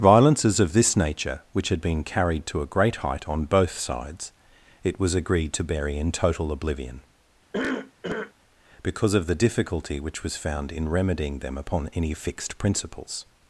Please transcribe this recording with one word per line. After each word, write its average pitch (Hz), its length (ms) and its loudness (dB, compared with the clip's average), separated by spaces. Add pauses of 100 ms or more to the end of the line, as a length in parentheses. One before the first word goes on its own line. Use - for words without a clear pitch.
Violences 113 580 8
of 87 140 4
this 113 240 4
nature, 76 460 -2 (100)
which - 160 -2
had 90 100 0
been 80 240 -2
carried 82 440 -2
to - 120 -4
a 73 60 -4
great 98 420 2
height 69 220 -6
on 78 160 -2
both 95 320 2
sides, 65 540 -10 (520)
it 92 160 -2
was 92 140 2
agreed 82 400 0
to - 100 -4
bury 73 320 -2
in 76 160 0
total 82 400 0
oblivion; 67 540 -8 (1800)
because 98 300 0
of 92 140 2
the 85 140 0
difficulty 87 580 -2
which 78 240 -10
was - 140 -6
found 73 340 -6
in 80 160 -4
remedying 78 520 0
them 65 180 -8
upon 73 360 -4
any 80 200 -2
fixed - 460 -8
principles. - 680 -4 (240)